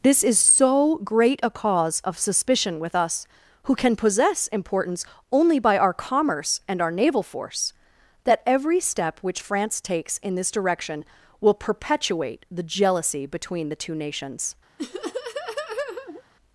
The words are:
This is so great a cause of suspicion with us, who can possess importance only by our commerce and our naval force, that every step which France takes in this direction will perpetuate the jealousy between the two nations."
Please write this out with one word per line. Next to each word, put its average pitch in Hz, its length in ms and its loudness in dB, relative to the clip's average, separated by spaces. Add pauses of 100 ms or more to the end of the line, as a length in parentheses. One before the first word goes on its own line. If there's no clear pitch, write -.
This 277 200 6
is 233 160 4
so 277 640 6
great 226 400 2
a 233 80 0
cause 170 520 0
of 175 140 -6
suspicion 202 640 0
with 165 160 -6
us, 175 320 -2 (380)
who 269 100 2
can 233 200 2
possess 226 520 2
importance 185 580 -4 (260)
only 311 280 6
by 214 180 4
our 185 160 4
commerce 196 760 -2
and 185 140 -4
our 165 80 0
naval 214 320 2
force, - 520 -8 (500)
that 233 200 2
every 277 360 0
step 170 420 -4
which 185 200 -4
France 208 380 -4
takes - 400 -4
in 196 140 -6
this 180 160 -2
direction 170 560 -4 (340)
will 208 140 4
perpetuate 196 960 -4
the 175 140 -8
jealousy 170 640 0
between 165 420 -6
the 151 60 -6
two - 180 -8
nations." 147 640 -8 (2000)